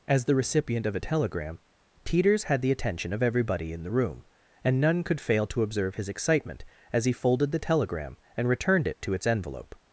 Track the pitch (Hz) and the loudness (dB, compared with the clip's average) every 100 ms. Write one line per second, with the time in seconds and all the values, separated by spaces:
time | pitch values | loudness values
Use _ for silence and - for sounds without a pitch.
0 | - 139 123 135 127 156 - 117 110 98 | 2 0 4 2 2 0 0 -2 0 -2
1 | - 160 110 85 76 85 _ _ _ _ | -2 0 0 -2 -6 -10 _ _ _ _
2 | - 170 185 208 - 135 127 135 110 85 | 0 2 4 2 2 0 2 0 -2 -2
3 | 90 107 123 120 110 90 80 82 85 120 | -4 0 2 2 0 -2 -2 -6 -2 0
4 | 110 64 - _ _ _ 127 131 151 170 | 0 -4 -16 _ _ _ 0 2 2 2
5 | 170 160 - 107 107 123 107 107 95 104 | -2 -4 2 0 2 0 0 0 -2 -4
6 | 95 - - 156 90 69 - _ _ 120 | -8 -4 0 0 0 -14 -16 _ _ 0
7 | 123 123 127 123 143 151 - 160 104 85 | 0 0 2 2 0 -2 0 0 0 -4
8 | 69 - _ - 120 127 - 190 113 - | -8 -12 _ -4 0 0 2 2 0 -4
9 | - 92 117 113 85 65 - - _ | -4 -2 0 0 -2 -10 -14 -20 _